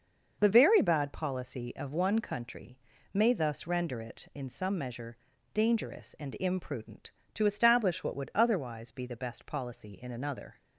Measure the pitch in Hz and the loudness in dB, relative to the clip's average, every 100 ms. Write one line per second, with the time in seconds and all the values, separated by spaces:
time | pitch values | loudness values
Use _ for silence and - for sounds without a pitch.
0 | _ _ _ _ 208 220 302 440 185 160 | _ _ _ _ 6 8 8 6 4 2
1 | 143 - 151 131 123 131 120 - 139 151 | 0 -4 -4 -4 -6 -6 -8 -6 -4 0
2 | 185 220 - 135 120 - - - _ _ | 0 0 -2 -6 -6 -12 -14 -18 _ _
3 | _ 196 220 220 156 143 - 175 175 120 | _ 2 2 4 0 0 -2 -2 0 -4
4 | 113 - - 147 131 - 185 190 131 120 | -6 -8 -8 -8 -6 -4 -2 -2 -4 -6
5 | 117 117 _ _ _ 208 220 226 123 - | -10 -12 _ _ _ 0 2 2 0 -8
6 | - - 139 - - 185 - 123 110 104 | -10 -8 -8 -2 -2 -2 -2 -6 -6 -14
7 | - _ _ - 208 - 233 240 214 - | -18 _ _ 0 0 4 4 6 2 0
8 | - - 135 - 233 190 123 113 117 - | -4 -2 -2 2 2 2 -2 -6 -8 -6
9 | 123 117 127 - - 147 123 - 104 98 | -6 -4 -6 -6 -6 -4 -4 -8 -12 -10
10 | 123 120 143 120 107 - _ | -8 -4 -4 -6 -10 -16 _